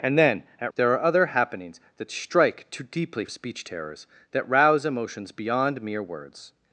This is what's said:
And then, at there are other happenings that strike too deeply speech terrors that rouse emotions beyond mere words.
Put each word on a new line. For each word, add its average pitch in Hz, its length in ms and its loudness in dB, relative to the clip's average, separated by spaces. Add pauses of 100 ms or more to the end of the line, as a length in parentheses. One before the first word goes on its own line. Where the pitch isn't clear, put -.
And 135 160 2
then, 135 260 4 (160)
at 120 160 -6
there 123 160 4
are 123 100 2
other 170 240 4
happenings 101 540 -4 (180)
that - 140 -12
strike - 580 2
too - 140 -12
deeply 151 440 -6
speech - 340 -12
terrors 78 440 -10 (260)
that 135 140 -2
rouse 143 380 6
emotions 113 460 -6
beyond 127 500 -2
mere 107 220 -6
words. 76 500 -14 (200)